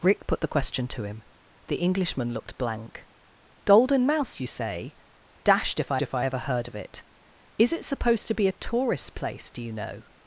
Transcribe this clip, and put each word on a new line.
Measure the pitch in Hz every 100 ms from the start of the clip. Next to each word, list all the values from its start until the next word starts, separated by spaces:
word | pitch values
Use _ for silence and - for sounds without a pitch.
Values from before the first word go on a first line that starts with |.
Rick | 180 208 -
put | 170
the | 160
question | 147 - - 123
to | -
him. | 104 110 - _ _ _ -
The | 151
Englishman | 175 185 180 - 120
looked | 117 - -
blank. | 123 110 113 - - _ _ _ _ _
"Golden | - 208 254 269
Mouse, | 254 311 277 -
you | 127
say? | - 110 87 123 - - _ _ -
Dashed | 208 196 - -
if | 139
I | 131
if | 135
I | 127
ever | 131 127
heard | 131 123 113
of |
it. | 107 - - - _ _ _ - -
Is | 233
it | 330
supposed | - 277 240 233 -
to |
be | 220 196
a |
tourist | - - 233 262 156 -
place | - 127 110 -
do | -
you | 117
know?" | 110 104 107 - -